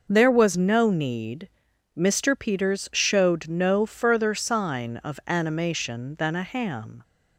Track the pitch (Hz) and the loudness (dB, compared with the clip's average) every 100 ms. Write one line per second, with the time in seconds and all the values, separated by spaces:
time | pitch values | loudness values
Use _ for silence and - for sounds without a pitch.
0 | - 208 254 240 214 175 185 226 226 175 | 2 6 6 6 4 4 2 4 4 2
1 | 139 117 110 127 196 _ _ _ _ - | -2 -4 -6 -10 -14 _ _ _ _ 0
2 | 185 - - 269 - 190 196 196 - - | 0 2 0 0 -2 -2 0 -2 -4 -2
3 | - 208 180 170 151 170 185 196 214 - | 0 4 4 2 -4 -2 2 2 0 0
4 | 240 226 214 202 - 226 185 127 117 117 | 0 2 0 -2 -2 -2 -2 -4 -6 -8
5 | 143 147 - 170 160 156 170 160 - 117 | -8 -10 -4 -2 -2 -2 -2 -4 -6 -8
6 | 127 156 156 170 185 254 220 123 110 117 | -10 -4 -4 -4 -6 -6 -6 -6 -10 -16
7 | _ _ _ | _ _ _